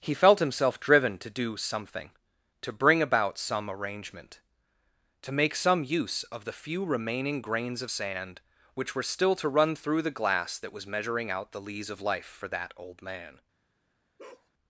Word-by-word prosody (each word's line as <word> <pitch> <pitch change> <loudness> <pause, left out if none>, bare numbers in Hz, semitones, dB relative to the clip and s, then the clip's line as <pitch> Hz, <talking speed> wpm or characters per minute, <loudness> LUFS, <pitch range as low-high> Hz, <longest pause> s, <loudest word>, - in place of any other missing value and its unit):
He 150 - -2
felt 195 +7 +9
himself 135 -5 +1
driven 130 -10 +5
to 115 - -11
do 115 -1 -4
something; 105 0 -3 0.5
to - - -7
bring 155 +8 +6
about 120 -8 +2
some 105 -1 -2
arrangement; 100 +1 -10 0.8
to 130 - -10
make 150 +2 +2
some 180 -3 +3
use 165 - -1
of 480 - -12
the 485 - -8
few 170 +5 -6
remaining 135 -2 -2
grains 120 +2 -4
of 125 - -5
sand 95 -2 -4 0.4
which - - -5
were - - -2
still 190 +1 +2
to 155 -4 -2
run 155 +2 +4
through 155 +3 -1
the 160 -5 -4
glass - - 0
that - - -11
was 100 - -12
measuring 115 +2 -3
out 95 +1 -5
the - - -9
lees 105 +1 -8
of 100 -2 -9
life 100 0 -3
for - - -11
that - - -6
old 90 0 -16
man. 95 -2 -12
120 Hz, 175 wpm, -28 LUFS, 100-150 Hz, 0.8 s, felt